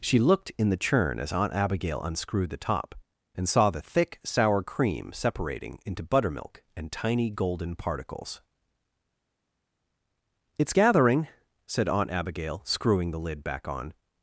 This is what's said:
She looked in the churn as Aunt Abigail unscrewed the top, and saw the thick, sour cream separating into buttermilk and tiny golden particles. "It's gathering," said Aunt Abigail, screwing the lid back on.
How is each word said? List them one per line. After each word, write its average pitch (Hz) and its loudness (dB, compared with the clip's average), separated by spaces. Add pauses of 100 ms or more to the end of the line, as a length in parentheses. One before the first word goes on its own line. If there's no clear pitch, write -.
She - 2
looked 151 2
in 107 2
the 92 0
churn 78 2
as 76 -6
Aunt 90 0
Abigail 92 -2
unscrewed 85 -2
the - -8
top, - -4 (400)
and 92 -2
saw 107 4
the 78 -4
thick, - -2
sour 107 2
cream 101 -2
separating 73 -4
into 87 -6
buttermilk 85 -2 (120)
and 80 -8
tiny 117 -2
golden 90 -2
particles. - -8 (2250)
"It's 147 0
gathering," 160 6 (380)
said 101 0
Aunt 98 2
Abigail, 82 -4
screwing 90 0
the 80 -4
lid 78 -6
back 67 -6
on. 69 -8 (280)